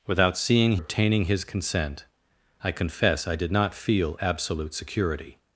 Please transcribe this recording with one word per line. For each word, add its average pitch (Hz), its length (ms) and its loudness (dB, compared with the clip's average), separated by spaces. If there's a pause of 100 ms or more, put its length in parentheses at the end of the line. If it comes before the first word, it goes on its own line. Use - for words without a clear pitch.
Without 92 300 4
seeing 117 400 4
obtaining 107 500 2
his 95 200 0
consent, 82 600 -4 (580)
I 92 80 0
confess 82 560 0
I 82 80 -2
did 85 160 -2
not 104 220 2
feel 92 480 0
absolute 82 520 -4
security. - 640 -4 (180)